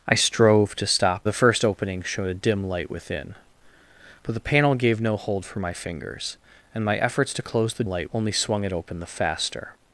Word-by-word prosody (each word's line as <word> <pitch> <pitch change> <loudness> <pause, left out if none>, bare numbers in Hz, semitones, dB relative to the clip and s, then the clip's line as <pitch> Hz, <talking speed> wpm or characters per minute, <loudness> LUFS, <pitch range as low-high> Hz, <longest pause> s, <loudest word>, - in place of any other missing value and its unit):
I - - +5
strove 105 -3 +5
to 100 - -3
stop 90 +3 +3
the 105 - +1
first 115 0 +5
opening 95 -2 -2
showed 95 -3 -3
a 90 - -4
dim 100 +1 0
light 90 -2 -5
within. - - -8 0.9
But 115 - -5
the 115 - -6
panel 145 -1 +4
gave 115 -3 +2
no 110 -2 0
hold 100 -3 -5
for 100 - -10
my 90 -2 -4
fingers, 85 -5 -8 0.4
and 110 -1 -4
my 105 0 +1
efforts 140 +3 0
to - - -4
close 115 -1 -1
the 125 - -3
light 90 -4 -5
only 110 -2 -2
swung 105 0 +1
it 95 -1 -3
open 85 0 -7
the 85 - -10
faster. - - -3
105 Hz, 205 wpm, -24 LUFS, 95-115 Hz, 0.9 s, I